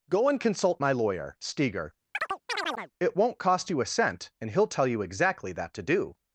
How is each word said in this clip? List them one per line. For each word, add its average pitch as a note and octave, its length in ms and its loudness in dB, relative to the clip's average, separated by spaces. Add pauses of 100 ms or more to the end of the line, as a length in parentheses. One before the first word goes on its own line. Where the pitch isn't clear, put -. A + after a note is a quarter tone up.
Go A3 200 2
and C#4+ 100 2
consult F#3+ 420 2
my C#3 140 4
lawyer, F#2+ 480 0
Steger. F#2+ 520 -2 (1040)
It F3 160 2
won't A3 220 2
cost F#3 320 2
you D#3+ 100 0
a A2+ 60 2
cent, - 460 -2 (100)
and A2 100 -6
he'll G3 160 4
tell C#3 200 0
you A2+ 160 0
exactly F#2+ 500 -2
that E2+ 220 -8
to G2+ 80 -8
do. C#3+ 340 -2 (180)